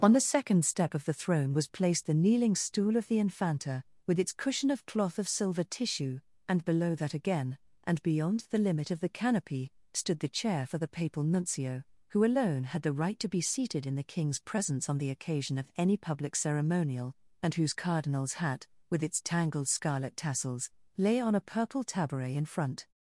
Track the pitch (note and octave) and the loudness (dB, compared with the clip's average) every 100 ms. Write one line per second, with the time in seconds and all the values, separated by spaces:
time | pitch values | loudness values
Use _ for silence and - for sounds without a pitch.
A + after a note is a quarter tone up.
0 | G3+ C4 - C#4+ - F#3 D3+ - E3 D#3 | 10 8 6 0 4 4 4 0 0 0
1 | D3+ D3+ - E3 C#3 C#3+ C#3+ - F#3 E3+ | -2 -4 0 2 2 0 -2 0 0 0
2 | - D#3 F#3 A#3+ A#3+ F#3 - - G3+ A3+ | 2 4 4 4 2 2 0 0 2 0
3 | G#3+ A3 G#3 - F3+ D3 C#3+ C3 - - | 0 0 0 0 -2 0 -2 -6 -8 -10
4 | - F3 F3+ - C#4 C4 C#4 C#4 - A3 | 0 0 0 -2 -4 0 0 0 -2 -2
5 | F#3+ F#3+ G3 - G3 F3+ E3 - B3 - | 0 -2 -4 0 0 0 -2 -4 -4 -2
6 | C#3 C3 _ - - F#3 E3 E3 F3 D#3+ | -4 -4 _ -14 0 0 2 2 2 0
7 | D3+ D3+ F#3+ E3+ B2+ C3 - - - E3+ | -2 -2 -2 0 -2 -6 -14 -10 -2 0
8 | E3+ D#3 D#3+ A3 - G#3+ G3+ D#3 D3 E3 | 2 2 2 -2 -2 0 2 0 -2 -2
9 | F3 - A#3+ A3 - C3+ C3 - - - | -4 -2 0 0 -2 -6 -6 -12 -8 -6
10 | - D#3 D3 - A3+ E3 C3 D#3+ D#3+ - | -2 -2 -2 -2 0 0 -2 -4 -4 -2
11 | E3 D#3 D3+ F3+ F3 - C3 B2+ - - | -2 0 2 2 0 -4 -4 -6 -10 -20
12 | _ G#3 A3 C4 A3+ C3+ C3 E3+ D3+ C#3 | _ 2 4 4 2 0 -2 -2 -2 0
13 | E3+ G#3 F#3+ F3+ D#3+ - B3+ D#3 C3+ C#3 | -2 -2 -2 -2 -2 -2 -2 -2 -2 -4
14 | C#3 - D3 C3+ - F#3 F#3 C3 - C#3+ | -4 -2 0 -2 -4 -4 -2 -2 -2 -2
15 | C#3 C3+ - D3+ C3 C3+ C3+ - F3+ G#3 | -2 -4 -2 -2 -2 -4 -4 0 2 2
16 | - C#3+ C#3+ - D#3 D3 D3+ F3+ D#3 B2 | -2 -4 -4 -2 0 0 2 0 0 -2
17 | B2 - - - E3+ E3+ D3+ - F3+ E3 | -6 -10 -20 -4 -2 0 0 0 -2 0
18 | D3+ C#3 C3+ - E3 B2+ - - _ E3 | 0 -2 -2 -2 -2 -2 -8 -20 _ -2
19 | D#3 - - E3+ E3 D3 C#3 - D#3+ C#3 | -2 -4 -2 0 0 0 -2 -2 0 -2
20 | C3 - D#3+ C3 C3 B2 - - - - | -4 -6 -4 -4 -4 -6 -8 -14 -12 -2
21 | G3 A#3+ A#3 G3+ - G#3+ A3+ C4+ A#3+ F#3 | 2 2 2 0 0 -2 -2 -2 -4 -2
22 | D3+ C3+ B2+ C3+ D#3 - C#3 B2 - _ | -2 -2 -2 -2 -2 -2 -2 -4 -12 _